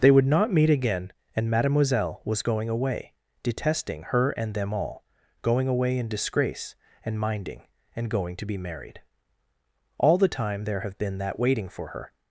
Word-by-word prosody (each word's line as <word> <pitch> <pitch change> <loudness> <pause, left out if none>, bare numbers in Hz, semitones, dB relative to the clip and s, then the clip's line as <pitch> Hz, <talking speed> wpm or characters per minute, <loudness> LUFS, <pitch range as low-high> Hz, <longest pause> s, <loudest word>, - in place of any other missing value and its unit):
They 135 +2 +11
would 135 -1 +8
not 165 - +4
meet 155 -3 +6
again 105 -11 +1 0.2
and 110 0 0
Mademoiselle 135 +4 +2
was 110 0 0
going 110 -1 -1
away 125 +3 -2 0.3
detesting 120 - -1
her 125 +3 +3
and 115 -2 -4
them 100 -1 -2
all, 105 - -4 0.4
going 125 +3 +2
away 125 0 +1
in 120 -2 -2
disgrace 105 -2 -1 0.3
and 110 -1 -3
minding 110 -3 -4 0.3
and 115 0 -3
going 90 -5 -2
to 105 - -6
be 105 -1 -4
married. 90 -3 -9 1.0
All 160 +4 +6
the 195 0 +6
time 105 - -3
there 100 -2 -2
have 100 0 -7
been 100 -2 -3
that 100 +2 -4
waiting 120 -6 +2
for - - -9
her. - - -10
115 Hz, 175 wpm, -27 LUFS, 105-130 Hz, 1.0 s, They